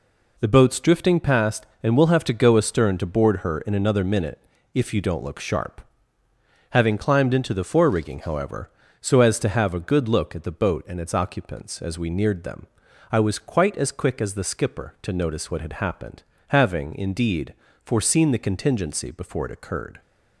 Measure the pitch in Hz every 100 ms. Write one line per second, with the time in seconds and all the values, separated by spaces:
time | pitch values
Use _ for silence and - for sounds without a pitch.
0 | _ _ _ _ 110 131 131 - - 170
1 | 185 175 143 127 110 - - _ 113 120
2 | 160 170 - 117 120 110 - - 110 92
3 | 90 110 110 92 - - - 101 101 104
4 | 92 104 78 - _ _ _ 131 117 107
5 | 92 80 67 - - 92 - - - _
6 | _ _ _ _ _ _ _ 127 113 107
7 | - 139 131 131 123 95 90 160 165 90
8 | 71 69 - 73 69 53 - _ _ _
9 | - 127 120 107 110 120 101 87 85 147
10 | 113 110 76 85 87 80 104 76 - 90
11 | 85 98 90 - - - - - 85 85
12 | 85 90 107 92 87 50 - _ _ _
13 | - 113 107 - - - 196 - 139 -
14 | - - 104 101 92 - 139 - 65 _
15 | - 90 82 78 - 82 78 - 95 -
16 | 58 - _ _ _ 143 117 85 71 -
17 | 98 95 120 85 64 - _ _ - 113
18 | - 160 160 117 - 92 147 120 80 -
19 | 62 - - 82 64 55 - 82 55 -
20 | _ _ _ _